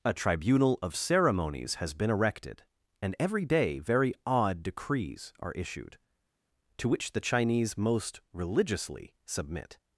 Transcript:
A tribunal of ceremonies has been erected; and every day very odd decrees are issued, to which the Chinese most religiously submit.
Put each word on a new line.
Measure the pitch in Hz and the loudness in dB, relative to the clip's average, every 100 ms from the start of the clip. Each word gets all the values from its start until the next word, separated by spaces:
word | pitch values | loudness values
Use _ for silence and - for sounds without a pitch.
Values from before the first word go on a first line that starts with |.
A | 120 | 0
tribunal | 95 101 85 92 135 135 127 | 0 0 2 4 6 6 4
of | 90 | -2
ceremonies | - - 180 170 95 78 69 60 | -4 2 4 4 2 0 -4 -6
has | - 82 | -4 -6
been | 76 107 | -2 0
erected; | 101 110 - 64 50 _ _ _ _ | 2 0 -2 -14 -14 _ _ _ _
and | 98 95 | -6 -2
every | 180 214 | -2 -2
day | 156 160 101 71 | 2 2 2 -2
very | 78 120 131 - | 0 2 2 0
odd | - 127 101 87 | 0 2 2 0
decrees | 87 - - 139 80 50 - _ | -6 -8 -4 -2 -2 -8 -16 _
are | 87 | -8
issued, | - 90 - 50 - _ _ _ _ _ _ _ - | -6 -6 -8 -12 -18 _ _ _ _ _ _ _ -4
to | 120 | -2
which | - - | 0 -2
the | - | -4
Chinese | - 123 117 117 113 - | 0 2 2 2 0 0
most | 110 113 - - _ | 2 2 -2 -12 _
religiously | 87 87 120 190 98 - 71 50 _ - | -6 0 0 2 -2 -4 -12 -14 _ -8
submit. | - 73 82 - - _ | -8 -6 -8 -8 -20 _